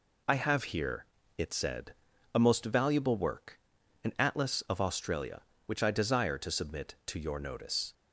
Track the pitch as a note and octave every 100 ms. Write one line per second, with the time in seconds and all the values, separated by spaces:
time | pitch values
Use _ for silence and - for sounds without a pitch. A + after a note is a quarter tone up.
0 | _ _ - C#3 D3 C#3+ - F2+ C#2 A#1
1 | - _ _ - D#2+ - C#2+ A#1+ - -
2 | _ _ _ A#2+ A#2 A2+ A2+ B2 C#3 D3
3 | C3+ A2 E2 A1 - - _ _ _ _
4 | A#2 - C#3 D#3 C3+ - - F#2+ F#2+ -
5 | - D#2 C2 G1+ _ _ - G#2+ G#2+ G#2
6 | G#2+ B2 G2+ C#2 F2+ - D#2 D2+ C2+ -
7 | - D#2+ D#2 D2 C#2 B1 - - - _
8 | _